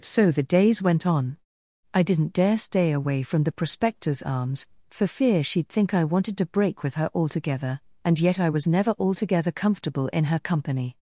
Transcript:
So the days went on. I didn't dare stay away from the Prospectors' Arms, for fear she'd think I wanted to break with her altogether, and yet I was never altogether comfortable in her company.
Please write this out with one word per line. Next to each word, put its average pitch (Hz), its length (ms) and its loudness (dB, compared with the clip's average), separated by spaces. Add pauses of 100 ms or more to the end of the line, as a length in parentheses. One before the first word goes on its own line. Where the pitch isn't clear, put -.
So 202 280 2
the 143 120 0
days 196 380 4
went 175 240 2
on. 143 320 0 (560)
I 180 100 2
didn't 160 300 0
dare 196 240 2
stay 180 340 0
away 139 300 -2
from 151 220 0
the 156 80 0
Prospectors' 160 720 -4
Arms, 131 460 -6 (220)
for - 180 -2
fear 208 360 2
she'd - 260 -2
think 202 240 0
I 180 100 2
wanted 185 340 -2
to 190 80 0
break 196 400 -2
with 139 120 -4
her 156 180 -2
altogether, 143 680 -4 (240)
and 165 140 2
yet 180 200 2
I 170 100 2
was 151 160 -2
never 196 320 2
altogether 185 540 0
comfortable 156 560 -2
in 156 180 0
her 160 140 0
company. 131 560 -4 (180)